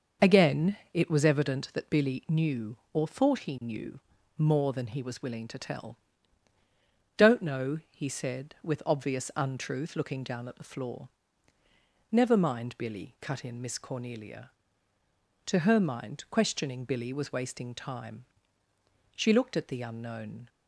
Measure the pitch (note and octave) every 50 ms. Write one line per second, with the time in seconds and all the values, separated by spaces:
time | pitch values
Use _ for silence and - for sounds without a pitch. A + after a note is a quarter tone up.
0 | _ _ _ _ G3+ F#3+ G3 G3 F3 D3 C#3 C#3+ D#3 F#3 G3+ - - _ - E3+
1 | F3 - D#3+ D3 C#3+ D#3 C#3+ C#3+ C#3+ C#3+ C3 C3+ - - - C3 - _ - D3+
2 | C#3+ C3+ C3 B2 _ - D#3+ D#3 D#3+ D#3 C3+ A#2 A2 G#2+ A#2+ _ _ _ _ D#3+
3 | D#3 D#3 - - C4+ C#4+ C#4 - - - C3+ B2+ A#2+ A#2 A2 - - - - -
4 | _ _ _ _ _ _ _ - D#3 D3+ D3+ D3 C#3+ C#3 B2 C3 B2 A2+ G#2 C#3+
5 | A#2+ B2+ A#2+ - - B2+ A#2 A2+ A2+ A2+ - C3 - - C#3+ B2+ - A2+ A#2 _
6 | _ _ _ _ _ _ _ _ _ _ _ _ _ _ _ _ _ _ _ _
7 | _ _ _ - G#3 A3 B3 B3 G3 D3+ C3+ C3 C3 C3+ D3 D#3+ - _ _ _
8 | D3 C3+ - - - C3 B2 C3 C3+ D3+ - _ - E3+ D3+ - - - D#3 C#3
9 | - C#3+ C3 B2+ - - - - C#3 C3+ C3 B2 - - C3+ C3 D3 - - E3
10 | D3 - C#3+ C3 B2+ - B2 A#2+ A#2+ B2+ - _ - - - C#3 C3 B2 A#2 -
11 | C3+ - _ _ _ _ _ _ _ _ _ _ _ _ _ _ _ _ _ _
12 | _ _ A3 A3+ B3 A3+ A#3+ G#3 F3 D3+ B2 A#2 A#2 A#2+ - - A#2+ A2+ G#2+ F#2+
13 | G2 - _ _ - - C#3 - - B2 A#2 A#2+ B2 A#2+ - - - - C3+ B2
14 | A#2+ B2 A#2+ A2 G#2+ G2+ - A2 A2+ - _ _ _ _ _ _ _ _ _ _
15 | _ _ _ _ _ _ _ _ _ - - F3+ D3 G#3 A3+ A3 F#3+ D3+ B2 A#2
16 | - G#2+ C#3+ - - _ - A3 G#3+ - - - D#3+ C#3 B2+ B2 B2+ - C3+ A#2+
17 | A#2+ B2 C3 C#3+ C#3+ - - B2+ B2+ - - - B2+ B2 A#2+ - - C#3 C3 A#2+
18 | A#2 A2 A2 A#2+ B2 _ _ _ _ _ _ _ _ _ _ _ _ _ _ _
19 | _ _ _ - - A3+ - B2+ B2+ - - E3 - - C3 B2 B2 A#2 A2+ A2+
20 | A#2 A#2 A#2 A2+ A2 G#2+ A2+ A2+ A#2+ - _ _ _